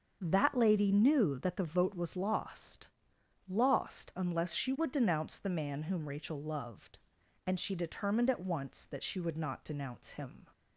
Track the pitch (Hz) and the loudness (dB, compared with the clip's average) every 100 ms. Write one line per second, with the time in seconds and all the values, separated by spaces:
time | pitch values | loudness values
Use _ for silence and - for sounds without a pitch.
0 | _ _ 170 185 277 254 226 208 202 202 | _ _ 0 4 4 4 4 6 6 6
1 | 233 302 175 135 180 196 165 165 180 175 | 6 6 4 2 -2 -2 0 2 2 0
2 | 170 180 196 196 - - - - - _ | -4 -2 -2 -2 -4 -12 -14 -14 -18 _
3 | _ _ _ _ - 190 262 247 - - | _ _ _ _ -4 0 4 2 0 -10
4 | - - 180 165 180 - - 269 311 285 | -10 -4 0 0 0 -2 -2 -2 0 2
5 | 220 156 156 - 196 175 147 143 156 180 | 2 2 -2 -4 -4 -2 -2 -4 -2 -2
6 | 151 143 - 147 151 151 120 101 - - | -2 -6 -6 -6 -4 -4 -4 -12 -20 -20
7 | _ _ _ _ - 185 - 180 170 - | _ _ _ _ -2 -2 -2 -2 -4 -2
8 | 202 214 240 247 190 160 135 - - - | 0 2 2 0 -2 -2 -4 -10 -10 -6
9 | - 190 170 156 151 127 - 147 135 120 | -4 -2 -2 -2 -4 -4 -6 -4 -4 -8
10 | - - 135 - - _ _ | -12 -10 -10 -12 -20 _ _